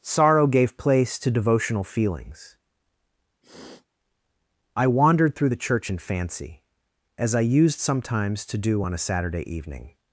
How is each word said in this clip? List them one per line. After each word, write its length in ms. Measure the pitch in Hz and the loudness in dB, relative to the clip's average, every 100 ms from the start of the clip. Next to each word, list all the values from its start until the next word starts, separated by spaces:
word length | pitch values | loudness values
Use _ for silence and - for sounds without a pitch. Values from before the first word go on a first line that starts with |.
Sorrow 440 | - - 156 156 143 | -4 2 4 6 4
gave 300 | 131 127 - | 4 2 0
place 420 | 147 131 123 - | 2 2 2 -2
to 100 | 131 | -2
devotional 540 | 117 110 113 - 110 | 0 2 2 0 -4
feelings. 720 | 92 - 104 78 60 73 - _ _ _ _ _ _ _ _ _ _ - - - _ _ _ _ _ _ _ _ _ - | -4 -2 -2 -2 -12 -18 -20 _ _ _ _ _ _ _ _ _ _ -20 -20 -20 _ _ _ _ _ _ _ _ _ 0
I 100 | 131 | 2
wandered 500 | 123 151 165 160 - | 4 4 4 2 2
through 140 | 139 | 0
the 100 | 117 | 0
church 340 | - 120 - | -2 -2 -2
in 100 | 92 | -8
fancy, 640 | - 92 87 - 73 80 _ _ _ _ _ - | -4 -4 -4 -8 -14 -16 _ _ _ _ _ -6
as 160 | 117 117 | -2 0
I 60 | |
used 360 | 117 139 160 - | 2 4 2 0
sometimes 640 | - 131 - 113 101 104 - | -4 -4 -2 -2 -2 -6 -6
to 120 | 104 | -4
do 240 | 107 107 | -2 0
on 140 | 90 | -2
a 40 | 85 | -4
Saturday 460 | - 90 87 82 - | -4 -2 -2 -4 -6
evening. 480 | 82 76 65 71 _ _ | -8 -8 -14 -16 _ _